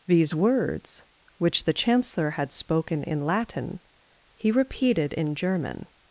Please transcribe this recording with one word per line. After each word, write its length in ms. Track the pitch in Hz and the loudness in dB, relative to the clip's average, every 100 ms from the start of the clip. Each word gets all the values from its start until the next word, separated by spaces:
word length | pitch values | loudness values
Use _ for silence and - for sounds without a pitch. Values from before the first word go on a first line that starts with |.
| - | 4
These 260 | 175 151 | 4 4
words, 680 | 156 208 262 160 78 - - - _ _ _ | 2 2 2 0 -4 -8 -10 -12 _ _ _
which 280 | 170 - | 0 2
the 80 | - | 0
chancellor 580 | 156 - 247 240 - 151 | 0 2 2 2 0 -2
had 200 | 156 135 | -2 -2
spoken 520 | - - 160 - 156 | -2 0 -2 0 -4
in 180 | - 151 | -2 -2
Latin, 580 | 147 202 233 - 117 - _ _ _ _ _ | 0 -2 -2 -6 -6 -8 _ _ _ _ _
he 160 | _ 220 | _ 2
repeated 640 | 233 262 - 254 180 147 | 2 0 0 2 2 0
in 220 | - 151 | -2 -2
German. 500 | 147 180 185 107 50 - _ _ | -2 -2 0 -2 -6 -12 _ _